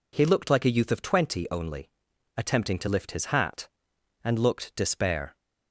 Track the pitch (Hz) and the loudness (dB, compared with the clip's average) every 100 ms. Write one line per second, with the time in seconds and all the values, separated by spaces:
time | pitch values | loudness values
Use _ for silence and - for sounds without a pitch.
0 | _ - 151 185 - 135 127 120 117 117 | _ 0 4 2 4 2 4 2 0 -2
1 | - 185 165 92 82 87 82 71 - _ | 2 2 2 -4 -4 -4 -4 -8 -12 _
2 | _ _ _ - - 123 107 90 - 98 | _ _ _ -8 -2 0 0 -2 0 -2
3 | - 82 - 143 90 - - _ _ _ | -2 -6 -2 0 0 -6 -18 _ _ _
4 | _ _ 120 117 120 - - - 98 - | _ _ -2 2 2 0 -10 -4 -4 0
5 | 95 80 69 _ _ _ _ | -2 -2 -6 _ _ _ _